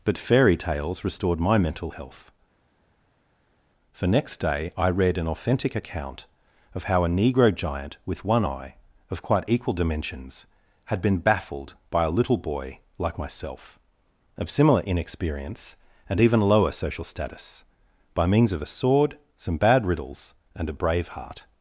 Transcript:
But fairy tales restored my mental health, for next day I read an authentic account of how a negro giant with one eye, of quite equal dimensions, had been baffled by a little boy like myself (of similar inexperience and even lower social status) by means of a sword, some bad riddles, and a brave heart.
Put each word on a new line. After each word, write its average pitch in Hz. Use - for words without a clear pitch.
But 98
fairy 113
tales 80
restored 87
my 98
mental 82
health, -
for -
next 107
day 78
I 92
read 92
an 82
authentic -
account 71
of 90
how 90
a -
negro 113
giant 71
with 92
one 110
eye, 67
of 82
quite 101
equal 117
dimensions, 78
had 101
been 98
baffled 82
by 85
a 78
little 113
boy 69
like 85
myself -
(of 90
similar 143
inexperience 82
and 87
even 113
lower 101
social 80
status) -
by 85
means 104
of 78
a -
sword, 143
some 82
bad 113
riddles, 73
and 80
a 73
brave 85
heart. -